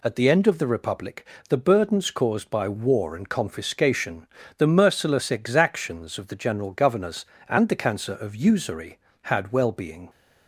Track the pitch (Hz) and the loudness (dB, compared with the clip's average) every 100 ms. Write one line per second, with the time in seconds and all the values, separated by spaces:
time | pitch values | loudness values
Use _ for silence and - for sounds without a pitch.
0 | 117 117 127 175 208 160 131 113 - 98 | -4 2 4 6 4 2 -2 -2 -2 -6
1 | 95 - - - _ 139 156 202 208 202 | -8 -14 -20 -20 _ 0 4 4 4 0
2 | - - 120 107 - 110 98 104 120 123 | -2 -2 0 -2 -4 -2 -2 -2 0 0
3 | 82 85 98 - 107 - - - 147 113 | 0 -8 -6 -4 -4 -6 -8 0 0 0
4 | - 82 - - - _ 156 170 202 - | -6 -10 -20 -20 -20 _ 4 6 4 2
5 | 160 139 - 113 110 135 165 - - 82 | -2 -2 -2 -6 0 2 2 -2 -10 -10
6 | 80 - 98 95 123 104 98 92 139 117 | -12 -12 -12 -6 -4 -2 -6 0 0 2
7 | 87 - - _ - 123 226 - 131 101 | -8 -10 -16 _ -2 2 2 2 -2 -2
8 | - 98 104 104 180 208 - 80 82 - | -6 -8 -10 0 2 2 0 -8 -12 -18
9 | _ _ - 110 98 127 120 98 85 80 | _ _ -2 -2 0 0 0 -2 -10 -12
10 | 87 _ _ _ | -18 _ _ _